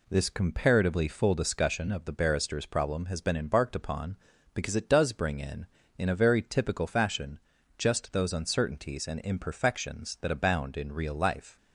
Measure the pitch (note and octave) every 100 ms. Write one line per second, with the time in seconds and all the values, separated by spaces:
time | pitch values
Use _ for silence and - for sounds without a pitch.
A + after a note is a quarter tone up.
0 | _ F#2 - - F2+ - C3+ A#2 F#2 E2
1 | D#2 - G#2 E2+ E2+ - D#2 - E2+ F#2+
2 | D#2+ D2 E2 D2 - D2+ - D#2+ C#2+ D2+
3 | F2+ F2+ - E2 D#2 A2+ B2 E2 - D2
4 | D2+ G2 _ _ _ - F2+ G#2 - D3
5 | D3 A2 D#2+ C#2+ C#2 D2 E2+ _ _ -
6 | F#2 F#2 A#2 A#2+ - - A2 F#2+ E2 A#2+
7 | G#2+ - C#2 D2+ _ _ _ - A#2 A#2
8 | - G2 F2+ E2+ E2 - A#2+ D2 - C#2
9 | - D#2+ G2 F#2+ - - B2+ - - D2+
10 | D#2 - E2+ D#2 F#2 F2 C2+ D2 D2 D2
11 | D2+ D2 F2+ - - _ _